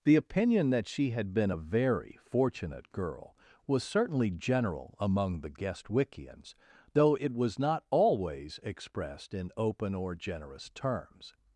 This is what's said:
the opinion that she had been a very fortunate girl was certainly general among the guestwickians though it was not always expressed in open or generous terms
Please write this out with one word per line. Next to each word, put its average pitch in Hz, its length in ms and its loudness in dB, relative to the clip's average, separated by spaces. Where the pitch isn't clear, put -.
the 147 120 8
opinion 185 560 2
that 120 160 0
she 139 240 0
had 104 220 -2
been 101 180 2
a 90 80 0
very 98 680 0
fortunate 101 680 -2
girl 78 440 -8
was 131 160 2
certainly 151 480 0
general 92 720 -2
among 95 400 2
the 80 80 -10
guestwickians 90 1040 -6
though 151 220 6
it 135 180 -2
was 120 260 0
not 151 300 0
always 101 720 2
expressed 82 720 -8
in 90 240 -6
open 107 380 -2
or 92 200 -4
generous 78 540 -10
terms - 680 -8